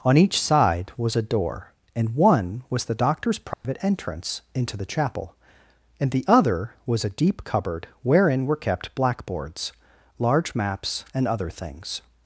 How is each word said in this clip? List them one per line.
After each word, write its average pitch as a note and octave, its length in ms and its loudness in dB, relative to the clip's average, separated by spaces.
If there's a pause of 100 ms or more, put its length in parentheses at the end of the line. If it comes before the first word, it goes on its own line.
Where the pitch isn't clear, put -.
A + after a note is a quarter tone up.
On B2+ 140 6
each F#3 240 6
side G2 560 2
was A#2 180 -2
a A#2 60 2
door, G2 520 -2 (220)
and A2+ 200 -2
one B2+ 560 4
was B2+ 140 -2
the A2 100 -4
Doctor's D3 420 0
private - 460 -8
entrance F3+ 580 -4 (140)
into B2 200 -2
the G2 100 -6
chapel, - 500 -4 (640)
and C#3 100 0
the B2+ 180 0
other A#2+ 440 4 (160)
was A2+ 180 0
a G#2+ 40 -2
deep F3 340 0
cupboard F2+ 440 -4 (140)
wherein C3 460 2
were D3+ 80 0
kept - 400 -4
blackboards, F2+ 800 -4 (440)
large C3 380 0
maps G2+ 580 -4
and C3 140 0
other G2 240 -2
things. D#2+ 500 -12 (240)